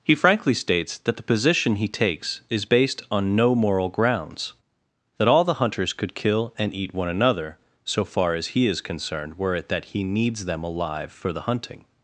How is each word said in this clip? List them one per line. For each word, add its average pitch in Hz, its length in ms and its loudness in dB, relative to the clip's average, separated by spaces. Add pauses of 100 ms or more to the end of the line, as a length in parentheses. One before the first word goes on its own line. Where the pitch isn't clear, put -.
He 156 120 6
frankly 175 420 4
states - 440 -2
that - 200 -2
the - 60 -14
position 120 540 2
he 104 100 0
takes - 640 -2
is 107 160 -2
based 131 480 2
on 101 260 2
no 123 180 4
moral 98 340 2
grounds, 104 640 -2 (640)
that - 120 4
all 160 160 6
the 170 100 0
hunters - 380 -2
could - 220 -6
kill 110 440 -2
and 104 160 -2
eat 95 180 -6
one 90 160 -2
another 87 500 0 (260)
so - 180 -2
far 87 320 0
as 82 140 -4
he 123 180 2
is 90 140 0
concerned, 80 580 -8
were 95 160 0
it 85 140 -6
that 87 180 -4
he 101 160 -4
needs 104 440 -2
them 82 160 -4
alive 80 500 -6
for 90 200 -4
the 80 100 -6
hunting. 120 420 -6 (180)